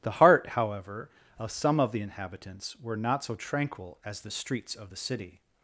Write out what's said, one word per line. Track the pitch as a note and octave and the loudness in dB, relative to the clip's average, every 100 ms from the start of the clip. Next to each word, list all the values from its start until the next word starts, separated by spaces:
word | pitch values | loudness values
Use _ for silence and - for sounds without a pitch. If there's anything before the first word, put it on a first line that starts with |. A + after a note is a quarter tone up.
The | A2+ | -6
heart, | - E3 E3 - | 8 10 10 4
however, | - A2 G2+ F#2+ G#2 C#3 - _ - | -2 -2 -2 -8 -12 -12 -20 _ -8
of | A2+ | -8
some | - D3+ D3+ | 0 2 4
of | B2 | 2
the | A2+ | 0
inhabitants | G2+ - F#2 F#2 G2 F#2 - - | -6 -8 -10 -10 -14 -12 -14 -12
were | A#2 G#2+ | -6 -2
not | A#2 C#3 | 0 -2
so | - | -2
tranquil | A2 - C#3+ C#3+ - F#2 - | -8 -4 -2 -2 -6 -14 -12
as | G#2 G2+ | -12 -12
the | G#2+ | -10
streets | - - B2 - | -10 -4 -6 -4
of | - G2+ | -14 -12
the | F#2+ | -10
city. | - B2 F#2 F2+ _ _ | -6 -6 -8 -18 _ _